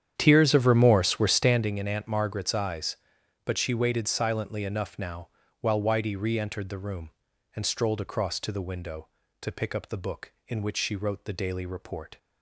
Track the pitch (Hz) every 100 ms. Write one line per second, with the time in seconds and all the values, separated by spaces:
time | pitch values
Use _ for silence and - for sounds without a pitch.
0 | _ - 151 151 151 143 123 117 123 101
1 | 90 - 107 - 131 120 107 101 101 104
2 | 113 107 107 101 92 107 98 80 - -
3 | _ _ _ _ - 113 - 117 120 120
4 | 104 - 113 110 104 107 98 104 101 -
5 | 90 87 85 _ _ _ 113 107 104 110
6 | 107 98 113 113 104 - 98 95 101 92
7 | 80 _ _ _ _ - 104 - 113 107
8 | 98 - 95 - - 101 90 92 85 78
9 | - _ _ _ - - 110 107 - 104
10 | 95 80 - _ _ 113 104 - - 101
11 | 104 98 - 92 95 92 90 90 - 85
12 | 78 - _ _